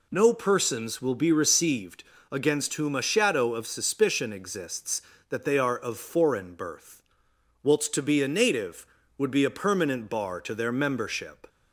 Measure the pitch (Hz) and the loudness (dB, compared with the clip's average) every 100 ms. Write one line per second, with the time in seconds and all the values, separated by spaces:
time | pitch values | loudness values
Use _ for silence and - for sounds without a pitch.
0 | _ 175 226 226 196 196 - 120 113 - | _ 4 6 6 2 2 2 -2 -6 -4
1 | 127 127 160 156 147 - 165 127 90 - | -4 0 2 4 4 4 2 -2 -6 -18
2 | - - _ 139 139 147 - - 151 135 | -20 -20 _ -2 0 0 -4 -4 -4 -2
3 | - 214 202 156 120 117 110 - - - | 0 2 2 2 0 -2 -8 -4 -4 2
4 | 208 - 120 101 95 101 85 - - - | 2 2 -6 -8 -10 -12 -10 -10 -6 -8
5 | - - _ 127 147 143 123 120 123 110 | -8 -20 _ -4 0 2 2 0 -6 -10
6 | - 170 160 113 90 87 90 73 - - | -2 2 2 2 -6 -10 -10 -10 -20 -20
7 | _ _ _ _ _ _ 131 147 - - | _ _ _ _ _ _ 2 2 2 -2
8 | 139 147 135 170 240 131 92 - - _ | 2 2 2 2 2 2 -4 -10 -20 _
9 | _ - 135 139 135 - 196 196 151 127 | _ -4 0 2 0 0 0 2 0 -2
10 | 107 113 98 90 - 110 117 127 143 127 | -4 -4 -4 -6 -8 -4 -2 0 0 -2
11 | 101 - 82 73 - _ _ | -4 -6 -8 -16 -20 _ _